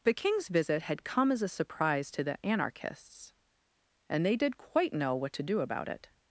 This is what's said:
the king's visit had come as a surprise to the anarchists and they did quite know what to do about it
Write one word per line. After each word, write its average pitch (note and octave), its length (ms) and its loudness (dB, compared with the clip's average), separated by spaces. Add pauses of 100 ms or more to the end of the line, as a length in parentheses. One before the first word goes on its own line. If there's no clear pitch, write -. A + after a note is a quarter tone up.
the A#3 100 6
king's G4+ 340 0
visit D#3+ 360 0
had D3+ 200 -4
come C4+ 280 2
as A#3+ 100 0
a G3+ 60 0
surprise D#3 640 0
to - 120 -4
the C#3 220 -4
anarchists - 880 -4 (760)
and D#3 160 0
they G#3 100 4
did C#4 220 0
quite - 360 0
know C#3 220 0
what C3 180 -4
to C#3+ 100 -6
do F#3+ 160 0
about B2 280 -4
it - 220 -10 (200)